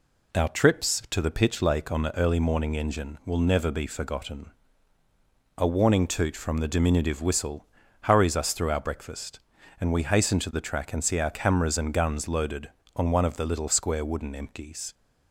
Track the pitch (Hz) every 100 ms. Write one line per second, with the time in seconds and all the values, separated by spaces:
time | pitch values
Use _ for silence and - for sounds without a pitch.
0 | _ _ _ 85 80 - 147 - - -
1 | - - 80 - 113 - 87 76 - 78
2 | 78 87 85 85 82 80 76 78 76 73
3 | 69 76 - 85 85 92 80 73 76 -
4 | 71 69 - 71 69 _ _ _ _ _
5 | _ _ _ _ _ - 90 90 110 101
6 | 87 - 80 - - 80 78 85 87 87
7 | 78 71 82 - 73 73 _ _ _ _
8 | - 107 92 76 - - 80 73 73 71
9 | - 80 - - _ _ - - 85 85
10 | 78 104 110 90 - 80 - 73 - 82
11 | - 85 78 - 98 92 82 78 78 80
12 | 82 76 80 82 78 73 - _ _ -
13 | 87 87 87 - 80 80 76 - 87 78
14 | 76 80 73 69 71 - 76 80 - _
15 | _ _ _